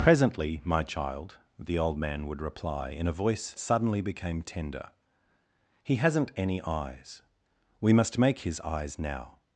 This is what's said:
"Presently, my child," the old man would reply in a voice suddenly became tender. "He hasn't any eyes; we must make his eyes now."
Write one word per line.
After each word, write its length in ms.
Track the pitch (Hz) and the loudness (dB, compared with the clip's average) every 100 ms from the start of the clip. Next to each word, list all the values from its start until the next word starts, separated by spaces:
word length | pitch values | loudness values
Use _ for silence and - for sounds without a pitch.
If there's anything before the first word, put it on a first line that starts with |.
"Presently, 600 | - 156 127 - 78 78 | 8 8 6 2 -4 -2
my 180 | 87 80 | 0 0
child," 560 | 80 - 69 69 92 - _ - | 0 -4 -4 -6 -12 -18 _ -14
the 180 | 80 85 | -4 0
old 180 | 80 | 0
man 300 | 76 76 73 | 0 -4 -4
would 160 | 73 73 | -6 -6
reply 480 | 78 - 82 71 67 | -8 -6 -6 -4 -6
in 180 | 76 85 | -2 -2
a 160 | 82 | 0
voice 300 | 107 107 - - | 0 0 -6 -12
suddenly 420 | - 117 113 104 | 0 0 2 0
became 400 | 98 - 87 82 | -4 -6 -4 -4
tender. 500 | - 85 76 - - _ _ _ _ _ _ _ _ _ | -6 -6 -6 -8 -12 _ _ _ _ _ _ _ _ _
"He 140 | - 127 | -2 2
hasn't 340 | 160 156 135 - | 4 2 0 -2
any 260 | 95 92 | -2 -2
eyes; 600 | - 80 69 65 - - _ _ _ _ _ _ | -2 -4 -4 -10 -18 -20 _ _ _ _ _ _
we 120 | 110 | 6
must 240 | 113 107 - | 6 6 4
make 300 | 127 - 87 | 2 2 -4
his 140 | 78 | -4
eyes 360 | 78 78 73 - | -4 -4 -4 -6
now." 420 | 76 67 60 - _ | -6 -6 -10 -20 _